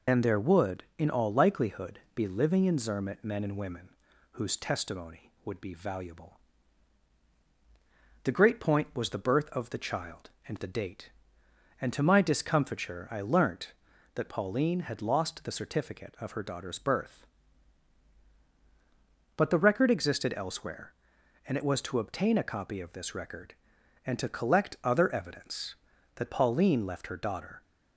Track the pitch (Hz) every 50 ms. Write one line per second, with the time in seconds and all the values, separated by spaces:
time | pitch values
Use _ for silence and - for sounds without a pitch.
0 | _ - 127 123 117 120 107 104 104 143 196 185 127 95 90 - - _ _ -
1 | 156 151 - 123 113 104 101 123 156 202 196 - 131 98 - - 92 - 101 -
2 | _ _ _ - 107 95 92 104 139 156 175 190 190 185 165 139 113 110 104 101
3 | 98 98 98 - - 107 104 101 104 101 101 98 101 92 87 82 90 - _ _
4 | _ _ _ _ _ _ _ - 110 95 - - - - 147 - - - 101 92
5 | 85 82 82 - - _ _ _ _ 107 98 90 - 98 87 82 90 101 95 95
6 | 92 85 82 85 85 - - _ _ _ _ _ _ _ _ _ _ _ _ _
7 | _ _ _ _ _ _ _ _ _ _ _ _ _ _ - _ _ _ _ _
8 | _ _ - _ _ 135 127 - 196 226 - - - - 151 147 156 - - 127
9 | 113 - - 101 - 127 127 147 147 - - 131 117 - - 120 - - - 95
10 | 87 85 82 - _ - _ _ _ - 110 - - 95 92 117 104 90 95 -
11 | - - _ - _ _ _ _ _ _ _ _ _ _ _ _ 135 123 - -
12 | 143 160 190 202 185 - 147 - - - - 151 135 - 117 - - - 90 87
13 | 90 - 117 104 98 107 147 185 165 104 85 - - - - _ _ _ _ _
14 | _ _ _ - 113 - - - 101 95 98 127 151 165 175 180 147 123 113 -
15 | 107 107 127 151 160 - - - _ - - - 104 - - 156 - - 98 -
16 | 92 - - - 110 - - 110 98 104 90 87 92 90 87 - - 139 127 104
17 | - - - - - _ _ _ _ _ _ _ _ _ _ _ _ _ _ _
18 | _ _ _ - _ _ _ _ _ _ _ _ _ _ _ _ _ _ _ _
19 | _ _ _ _ _ _ _ - 156 - 185 165 170 208 202 - 262 240 240 156
20 | - 147 135 - - 127 123 104 98 92 - - - 87 78 - - - _ _
21 | _ _ _ _ _ _ _ _ _ - 131 143 139 143 139 131 - - - 120
22 | 107 - - - 185 220 233 190 - - - 104 95 - 104 95 87 85 - 92
23 | 87 - - 95 82 - - 85 87 - - _ _ _ _ _ _ _ _ _
24 | _ - 127 - - 120 - - 123 117 160 196 196 - - _ - 127 123 151
25 | 175 - - 107 92 87 - - - - - - - - - _ _ _ _ _
26 | _ _ _ - 117 - - - 135 120 117 143 196 202 151 120 104 92 87 -
27 | - - 92 87 - 107 95 85 80 - - - _ _ _ _ _ _ _